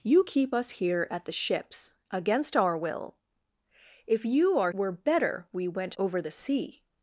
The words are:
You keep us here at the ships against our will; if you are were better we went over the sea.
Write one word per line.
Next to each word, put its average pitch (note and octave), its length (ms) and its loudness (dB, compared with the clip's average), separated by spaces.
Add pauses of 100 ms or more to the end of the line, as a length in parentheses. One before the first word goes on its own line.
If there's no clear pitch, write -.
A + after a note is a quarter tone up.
You D#4 200 6
keep C4+ 320 0
us B3 180 -2
here F3 380 0
at F3 160 -8
the - 60 -8
ships - 600 -6 (160)
against G#3 460 0
our F3+ 220 2
will; - 380 -6 (920)
if A3 180 0
you D4+ 340 4
are F3+ 160 2
were F#3+ 180 -2
better - 600 0
we F3+ 160 -2
went F#3 280 -6
over F#3 240 0
the D3+ 100 -8
sea. - 520 -4 (200)